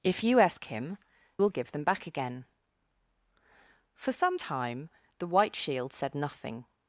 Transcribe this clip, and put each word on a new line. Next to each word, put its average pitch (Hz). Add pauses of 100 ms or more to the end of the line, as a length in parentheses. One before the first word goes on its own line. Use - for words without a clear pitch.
"If 185
you 240
ask 185
him, 131 (400)
will 196
give 123
them 147
back 190
again." 127 (1500)
For -
some 359
time 131 (300)
the 175
White 196
Shield 131
said 139
nothing. 143 (240)